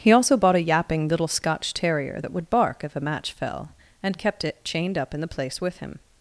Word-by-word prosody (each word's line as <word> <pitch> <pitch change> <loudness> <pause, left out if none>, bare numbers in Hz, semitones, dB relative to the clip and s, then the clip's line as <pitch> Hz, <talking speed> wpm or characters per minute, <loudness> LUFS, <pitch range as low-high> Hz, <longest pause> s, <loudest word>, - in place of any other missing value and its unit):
He 220 - +8
also 245 +4 +8
bought 190 -6 +6
a 180 - +4
yapping 160 -1 +1
little 165 0 +1
Scotch 160 0 -1
terrier 160 -6 -1
that - - -8
would 175 -2 -5
bark 235 -8 +2
if 150 - -9
a 145 - -4
match 150 +1 -3
fell, - - -7 0.3
and 195 -1 -2
kept 205 -3 -2
it 150 - -5
chained 170 +3 -2
up 135 - -3
in 150 - -5
the 165 - -3
place 135 -3 -6
with 180 0 -4
him. - - -13
165 Hz, 240 wpm, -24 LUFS, 155-185 Hz, 0.3 s, He